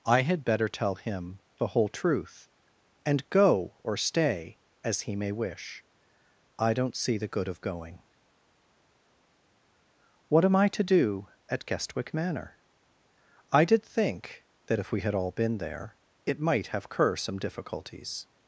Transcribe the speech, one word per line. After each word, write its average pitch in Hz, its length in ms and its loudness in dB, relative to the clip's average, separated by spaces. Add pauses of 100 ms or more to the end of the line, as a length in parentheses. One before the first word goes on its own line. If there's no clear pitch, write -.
I 123 180 6
had 160 200 0
better 110 240 2
tell 101 280 -2
him 92 440 -6 (200)
the 117 80 0
whole 107 220 2
truth, - 580 -4 (580)
and 143 240 0
go 135 540 4
or 107 140 -2
stay, 110 600 -2 (260)
as 110 180 -2
he 104 140 -6
may 101 160 -2
wish. - 540 -8 (720)
I 113 160 2
don't 127 220 -2
see 117 220 -2
the 104 100 -4
good 95 200 -2
of 92 140 -8
going. 87 400 -8 (2250)
What 160 160 6
am 190 100 4
I 196 140 6
to - 140 -2
do 117 440 2 (220)
at - 160 -4
Guestwick - 480 -6
Manor? 156 460 -6 (920)
I 151 140 8
did 220 180 4
think - 640 -4 (200)
that 110 140 2
if 95 120 -6
we 104 100 0
had 101 140 0
all 92 160 -2
been 113 260 0
there 80 400 -8 (320)
it 160 100 -2
might 147 280 0
have - 240 -6
cur 120 260 2
some 98 220 -6
difficulties." - 880 -8 (220)